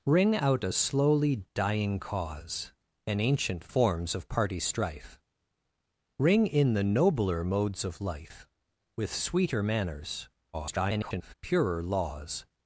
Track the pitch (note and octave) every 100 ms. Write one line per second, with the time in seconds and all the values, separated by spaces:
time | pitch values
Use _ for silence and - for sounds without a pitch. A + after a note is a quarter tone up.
0 | - E3 G3+ A3 D3 C3 F#2 - - C#3
1 | C#3+ D3+ D3 B2 - G2+ G2+ G#2+ G#2 G2
2 | - G2 D#2+ D2+ D#2 - - _ _ _
3 | - G#2 A2+ C#3 - F2 - C3 A2+ E2+
4 | F2 F#2+ - - G2+ F2+ - - F#2 D2+
5 | - - _ _ _ _ _ _ _ _
6 | _ - D3 G#3+ A3 D3 C#3 G#2+ G2+ G#2+
7 | F#3 C#3 G2 E2+ F2+ G2 G#2 G2 F#2+ D#2+
8 | G2 D#2 D#2+ - - _ _ _ _ -
9 | G#2+ - - F3+ F#3+ A2+ G#2 A2 F#2 D2
10 | D2+ - - _ _ D#2+ D2+ - F#2+ G#2+
11 | - F#2 - - - F3+ A2 E2+ F2 F#2+
12 | D#2+ C#2 - - - _